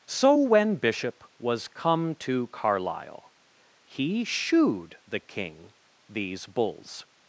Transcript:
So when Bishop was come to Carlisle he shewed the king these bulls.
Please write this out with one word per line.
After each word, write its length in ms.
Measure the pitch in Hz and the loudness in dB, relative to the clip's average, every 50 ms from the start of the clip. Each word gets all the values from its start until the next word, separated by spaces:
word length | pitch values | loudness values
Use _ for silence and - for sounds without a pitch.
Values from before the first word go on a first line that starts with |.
| _ | _
So 300 | - - - 254 269 294 | -10 -2 4 6 6 6
when 420 | 294 285 247 220 208 214 220 202 | 6 6 6 6 4 4 4 0
Bishop 480 | 139 - 113 107 - - 123 - _ - _ _ | 2 0 0 0 0 -6 -6 -8 _ -20 _ _
was 300 | _ 117 120 120 113 - | _ -2 -2 -2 -2 -4
come 480 | - _ - - 165 165 160 165 165 156 | -12 _ -4 0 0 2 2 0 -4 -6
to 320 | _ - - 127 127 120 | _ -4 -2 -2 -2 -2
Carlisle 800 | - - - - 107 101 98 92 90 82 - - 73 - - - - _ _ _ _ _ _ _ _ _ _ _ _ | -4 -8 -2 0 0 2 2 -2 -4 -6 -8 -12 -14 -18 -20 -20 -20 _ _ _ _ _ _ _ _ _ _ _ _
he 340 | - - 131 156 202 233 233 | -6 -4 -4 -2 -2 -4 -4
shewed 720 | - - - - - 330 330 311 208 113 92 82 - - - _ | -4 -6 -6 -2 2 4 4 4 4 2 -2 -6 -14 -20 -20 _
the 100 | - - | -8 -8
king 540 | 101 _ - - 110 95 82 78 78 90 101 _ _ _ _ _ _ _ | -8 _ -8 -10 -8 -8 -8 -10 -16 -20 -20 _ _ _ _ _ _ _
these 380 | - 104 110 101 92 95 92 - | -10 -8 -8 -6 -6 -8 -10 -12
bulls. 600 | - 95 123 113 98 76 - - - - - - _ _ _ _ | -8 -2 -2 -2 -2 -4 -10 -18 -18 -18 -18 -20 _ _ _ _